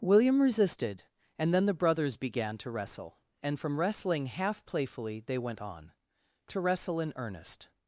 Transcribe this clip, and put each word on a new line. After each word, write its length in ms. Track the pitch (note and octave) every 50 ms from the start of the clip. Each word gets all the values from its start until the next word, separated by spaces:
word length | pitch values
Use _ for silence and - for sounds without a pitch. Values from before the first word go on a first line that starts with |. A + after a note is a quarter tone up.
William 400 | - F3 G3 G#3+ B3 C4 C4 C#4
resisted, 640 | C#4 C4 G#3+ A3 G3+ F3 - - C3 G#2+ G2 F#2 - _ _ _ _ _ _
and 160 | - D#3 E3 E3+
then 140 | F#3 G3
the 60 | G3+ F#3+
brothers 420 | D3+ F3+ E3 D#3+ D#3 D3+ C#3+ A2+
began 400 | - C3+ B2 G2+ B2 A2 G#2+ A2
to 140 | G#2+ - B2+
wrestle; 480 | A#2 A2 G2+ G2 - - F#2 E2 _ _ _ _ _ _ -
and 160 | C#3+ D3 C#3
from 200 | - D3 C#3+ D3
wrestling 460 | E3+ G3+ G#3 - - F#3+ E3+ D3 C#3
half 400 | B2+ G#2 E3+ F#3+ G3+ G#3+ - _
playfully, 540 | - - D#3+ C#3 B2 - - A#2 A2 G#2+ A2
they 180 | A2+ - C3
went 240 | B2+ A#2+ A#2+ A2+ -
on 320 | G#2 G#2 F2 D#2+ D#2 E2 _ _ _ _ _ _ _ _ _ _ _
to 140 | - - G3
wrestle 400 | F3 F3+ F#3 F3+ - - E3 E3
in 120 | D#3+ D#3 -
earnest. 520 | - B2 A2 F#2+ E2 - - - _ - _ _ _ _